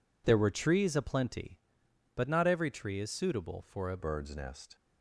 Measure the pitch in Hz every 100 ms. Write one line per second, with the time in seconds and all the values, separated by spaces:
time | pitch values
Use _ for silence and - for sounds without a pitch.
0 | _ _ - 113 104 - 151 185 196 143
1 | - 135 127 - - 92 _ _ _ _
2 | _ - 127 160 175 175 160 - 107 98
3 | 107 - 185 120 90 90 - 101 92 92
4 | 80 76 73 73 67 71 - - _ _